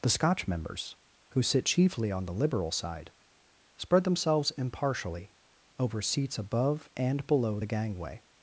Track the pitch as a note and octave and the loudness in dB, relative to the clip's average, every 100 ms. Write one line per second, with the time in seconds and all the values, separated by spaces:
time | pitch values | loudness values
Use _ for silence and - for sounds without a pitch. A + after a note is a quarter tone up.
0 | C3 - D#3+ F3+ - E2+ D#2 - - - | 2 2 2 0 -2 -4 -4 -10 -12 -16
1 | _ _ _ C3 A#2+ C3+ - - F3+ - | _ _ _ -2 2 2 2 4 4 4
2 | G#2+ F#2+ F2+ F#2 D3+ A#2+ E2 - F2 D#2+ | -2 -2 -2 0 0 0 -2 -4 -6 -8
3 | D#2+ _ _ _ _ _ _ - - F3+ | -12 _ _ _ _ _ _ -16 4 4
4 | F#3 F3+ E3 D#3 D3 - B2+ - C#3+ B2+ | 4 0 2 2 0 -4 -6 -2 -2 -2
5 | F2+ E2+ G2+ _ _ _ _ - B2+ A2 | -4 -6 -10 _ _ _ _ -4 -2 0
6 | - - C3+ - G2 A#2 C3 D3+ - - | -2 -2 -2 -4 -2 2 2 0 -6 -2
7 | B2+ C#3 - C#3+ A#2 G#2 G#2+ A2 A2 F2+ | 0 0 2 2 2 0 -2 -2 -2 -4
8 | D#2+ - _ _ | -8 -10 _ _